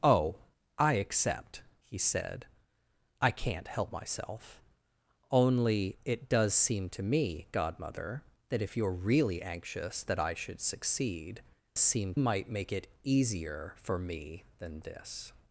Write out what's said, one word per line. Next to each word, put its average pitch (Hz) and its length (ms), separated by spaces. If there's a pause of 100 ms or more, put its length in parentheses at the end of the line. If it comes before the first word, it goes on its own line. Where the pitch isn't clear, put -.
"Oh, 85 320 (420)
I 151 160
accept," - 680 (200)
he - 140
said. - 480 (760)
"I 127 100
can't - 360
help - 240
myself. - 720 (720)
Only, 120 760
it - 240
does 110 240
seem 95 360
to - 140
me, 101 480
Godmother, 82 720 (260)
that 117 120
if 101 160
you're 101 160
really 98 480
anxious 85 640
that 90 160
I 82 140
should - 280
succeed, 92 800 (380)
seem 95 380
might 117 320
make 104 240
it 95 160 (140)
easier 87 760
for - 220
me 82 460 (140)
than 78 220
this!" - 520 (180)